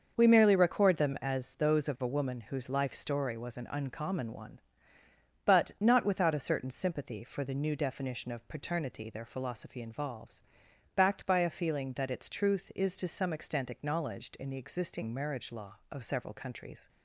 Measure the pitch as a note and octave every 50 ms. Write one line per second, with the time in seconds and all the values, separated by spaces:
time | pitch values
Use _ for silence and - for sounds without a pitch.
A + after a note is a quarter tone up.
0 | _ _ _ - A#3 A#3 A#3 A3 A3 G#3 G3 F3+ F#3 E3 - - G3+ F#3+ F3 -
1 | D3+ C#3 C#3+ - - C3+ C3+ C3 B2+ - - - D3+ D3+ D#3 D#3 C#3+ D3+ C3 _
2 | C3 B2 C3 D3 C#3 C3 B2+ A#2+ G#2+ - C#3 C3 A#2+ - C3 C#3 C#3 C3+ - -
3 | - - C#3+ C#3+ C#3 B2+ A#2 A2+ A#2+ A#2+ A#2 B2+ A#2+ - - D3 C#3+ C3 - -
4 | D3+ E3 F#3+ E3 A#2+ A2+ A2 G#2+ G#2+ A2 A2 - _ _ _ _ _ _ _ -
5 | _ _ _ _ _ _ _ _ _ - G3 F3 - - - _ G3+ A3+ B3 A#3+
6 | - G#3 F#3 - F#3 E3 D3+ D3 - - E3 - - C3 - - - F3+ E3+ -
7 | - - A#2+ G2+ - - - - C#3 B2+ C3+ C#3 D3 D#3 D3+ C#3+ D3+ C3+ - -
8 | C#3 C3 B2 - - C3 A#2+ A#2 _ _ - C#3 - - F3 E3+ D#3 B2+ - -
9 | A2 A2 - A2+ A#2 - - C3 C3 B2+ A#2+ - - - - B2 A#2 A2+ A2+ -
10 | D3 C#3 A#2+ A2+ A#2+ - - - _ _ _ _ _ _ _ _ _ _ _ -
11 | F#3+ G3 G3+ - - - F#3 F3+ F3 E3+ - - F3 D#3+ D3+ C#3+ C3+ C3+ B2 -
12 | C3+ B2+ B2+ - - - - - G#3 G3+ G3+ F#3 - - - - F#3+ F#3+ F#3+ -
13 | - F3 - - F#3+ F3+ E3 - - - - C#3+ B2+ - A#2+ _ - D3 D3+ E3+
14 | D#3 A#2+ G2+ G#2+ A#2+ - - - C3+ C3+ C3+ C3+ B2+ - - F3 F3+ - - -
15 | A2+ A2+ A#2 C3 C#3+ D3+ C#3+ B2 - - A#2+ A2+ G#2 G2 G2+ _ _ _ - C#3
16 | A#2+ - D3 B2+ - - - - - B2+ A#2+ - - G#2 - - - _ _ _